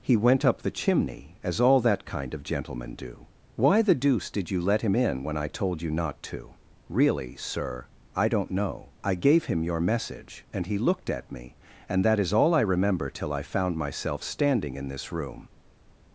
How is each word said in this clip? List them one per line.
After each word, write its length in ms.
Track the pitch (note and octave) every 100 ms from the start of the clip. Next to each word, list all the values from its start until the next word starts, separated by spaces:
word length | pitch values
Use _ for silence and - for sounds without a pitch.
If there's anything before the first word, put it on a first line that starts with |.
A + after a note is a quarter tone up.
'He 160 | - A2+
went 260 | A#2 C3
up 200 | C3+ -
the 80 | G2+
chimney, 680 | - - F3+ D2 A1+ C2+ -
as 180 | F#2 E2+
all 180 | B2 C3+
that 240 | A#2 G2+
kind 280 | - D#2 C2
of 100 | D2
gentlemen 520 | C#2+ D#2 C2 B1 A#1+
do. 320 | A1+ B1+ A1+ - - -
Why 280 | - B2+ G#3
the 120 | G#3+
deuce 360 | C#3+ C#3+ A#2 -
did 180 | G#2+ F2+
you 100 | F#2
let 220 | F2 G#2+
him 140 | A2
in 280 | G#2+ A#2 C2
when 140 | C#2+ D2+
I 100 | D2+
told 340 | - F#2+ E2+
you 100 | E2
not 320 | D#2 D#2+ -
to?' 320 | - C#2 A1+ - - - -
'Really, 460 | G2 C#3+ D2+ B1+
sir, 520 | B1+ - - C#2 B1 - - -
I 120 | F#2 G#2+
don't 220 | A2 -
know. 440 | F#2+ G2+ A1 G#1+ -
I 100 | G2+
gave 320 | F#2 C3+ D#3+
him 180 | - F2
your 160 | E2 E2
message, 680 | F2 A#2 - - - - -
and 140 | G2+
he 140 | F2 G2+
looked 320 | C3 F#3 -
at 200 | C2+ -
me, 240 | C2 B1 - - - -
and 160 | G2
that 160 | G#2 G#2+
is 140 | F2
all 220 | G#2 D3+
I 60 | E3
remember 500 | G2+ F2+ G2+ F2+ C#2
till 200 | - D#2+
I 120 | C#2+
found 340 | D2 G#2 F#2 E2
myself 480 | C#2+ - D#2+ D2
standing 540 | - - C#3+ B2+ D2+ C2
in 100 | C2+
this 240 | C2+ -
room. 380 | E2+ C#2 A1+ G#1+ - - _ - - -